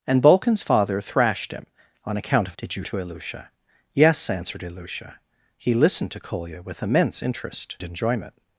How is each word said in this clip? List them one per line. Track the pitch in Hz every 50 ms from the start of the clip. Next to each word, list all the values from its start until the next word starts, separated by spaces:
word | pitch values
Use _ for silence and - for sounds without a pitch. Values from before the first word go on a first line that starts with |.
| _
And | - 135 131
Bulkin's | 123 147 175 190 - 240 226 208
father | - - 135 110 101 107 98 101
thrashed | 98 - - 135 123 113 95 - - -
him | - - - _ _ _ _ _ _ _ _
on | - 107
account | 104 - - 143 120 98 92
of | 87
did | - - 92 -
you | 95 90
to | - -
Ilusha. | 98 90 87 82 - - - - - - - _ _ _ _ _ _ _ _
"Yes," | _ 139 151 160 156 - - -
answered | 101 87 90 - - 92 92
Ilusha. | 90 87 90 87 - - - - - - - _ _ _ _ _ _ _
He | _ - 123 117
listened | 117 139 185 - - 143 -
to | - -
Kolya | - - 113 90 85 85 80 85
with | 90 95 95 -
immense | 104 98 123 165 175 113 - -
interest | - 127 120 - - - - - - - - _
enjoyment. | 90 82 85 - 113 113 123 110 85 - _ _ _ _ _